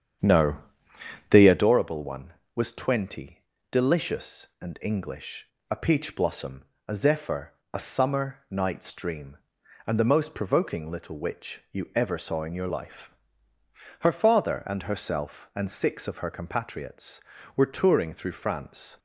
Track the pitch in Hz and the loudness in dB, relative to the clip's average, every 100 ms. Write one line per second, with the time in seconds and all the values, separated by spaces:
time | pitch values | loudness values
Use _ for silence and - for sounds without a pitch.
0 | _ _ 104 87 76 76 - _ _ - | _ _ 4 6 4 -2 -14 _ _ -18
1 | - - _ 104 98 90 107 120 92 78 | -16 -18 _ 10 10 8 4 4 0 -6
2 | 71 67 71 - _ - 117 - - 120 | -6 -10 -12 -20 _ -4 -4 -4 -2 -2
3 | 98 - 73 - _ _ _ 127 127 170 | -2 -10 -12 -18 _ _ _ 0 2 0
4 | - 73 - - - _ 90 - 101 104 | 0 -6 -6 -10 -12 _ -12 -6 -4 -4
5 | 76 67 - - - _ _ 110 - 147 | -4 -10 -10 -14 -16 _ _ -4 0 0
6 | - - 85 - 67 67 _ _ - 104 | 0 -2 -2 0 -8 -12 _ _ -6 0
7 | 139 151 - 73 73 _ _ - - - | 2 0 -4 -6 -6 _ _ -2 0 2
8 | 131 139 135 - _ 98 92 - - - | 0 0 -6 -10 _ -2 -2 -2 -8 -6
9 | 90 78 69 67 _ _ _ - - 110 | -6 -6 -12 -20 _ _ _ -12 -2 2
10 | 113 151 147 - 95 147 185 87 78 85 | 4 2 0 -6 0 0 0 -8 -6 -8
11 | - 78 82 - - - _ 95 - 117 | -8 -6 -6 -6 -12 -12 _ -8 -4 -2
12 | 113 82 - 80 80 87 92 78 - - | -2 -2 -4 -4 -4 -6 -4 -6 -8 -18
13 | - _ _ _ _ _ _ _ - - | -20 _ _ _ _ _ _ _ -20 0
14 | 170 - 220 226 95 69 - 98 104 101 | 0 4 4 4 2 -6 -6 -6 -4 -2
15 | - 80 73 - - 98 98 - 160 - | 0 -2 -4 -12 -12 -6 -2 0 0 -2
16 | - - 85 - 85 120 113 - 69 - | -6 -4 -8 -8 -6 -6 -6 -10 -12 -8
17 | - - _ - - - 135 - 190 143 | -8 -8 _ -20 -10 0 0 4 4 4
18 | 82 - 95 - 110 80 67 - - - | 0 -6 -8 -4 -4 -4 -8 -10 -10 -8